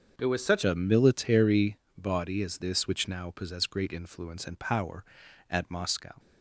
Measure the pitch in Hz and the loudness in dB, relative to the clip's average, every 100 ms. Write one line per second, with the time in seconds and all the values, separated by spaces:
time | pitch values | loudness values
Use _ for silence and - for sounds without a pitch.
0 | _ - 127 127 - 202 98 85 92 113 | _ -4 -2 -2 2 2 2 0 4 6
1 | 131 - - 113 110 104 104 104 _ - | 6 4 2 4 6 4 2 -2 _ -10
2 | 95 90 87 98 92 - 90 92 - 92 | -2 -2 -2 -4 -6 -6 -4 -2 -2 -4
3 | - 92 87 - 87 87 - 98 95 85 | -4 -6 -10 -10 -12 -6 -6 -4 -4 -6
4 | 87 - 85 82 - 85 - 113 87 87 | -12 -12 -12 -10 -12 -10 -2 -2 -2 -10
5 | - - - - _ 90 82 87 87 - | -16 -20 -20 -20 _ -4 -4 -8 -6 -6
6 | - - _ _ | -8 -20 _ _